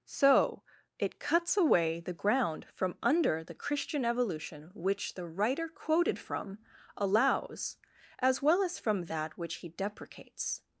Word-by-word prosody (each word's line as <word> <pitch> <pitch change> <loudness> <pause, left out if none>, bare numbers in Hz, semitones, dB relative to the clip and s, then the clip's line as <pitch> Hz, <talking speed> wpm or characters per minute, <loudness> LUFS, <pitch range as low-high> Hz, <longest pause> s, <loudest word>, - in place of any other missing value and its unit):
So 275 -1 +4 0.4
it - - -2
cuts 340 +3 +2
away 170 - +4
the 175 +1 -6
ground 205 -1 0
from 185 -1 -2
under 290 - +3
the 170 0 -11
Christian 290 - -2
evolution 175 -10 -2
which 195 0 -2
the 180 - -6
writer 220 - 0
quoted 320 +1 +1
from 200 +1 -6 0.4
allows, 210 +7 +1 0.4
as 260 +1 +3
well 320 +7 +5
as 365 -2 -1
from 205 -5 -1
that 160 -1 -4
which 170 -1 -4
he 170 - -9
deprecates. 195 +6 -6
205 Hz, 140 wpm, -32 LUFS, 170-280 Hz, 0.4 s, well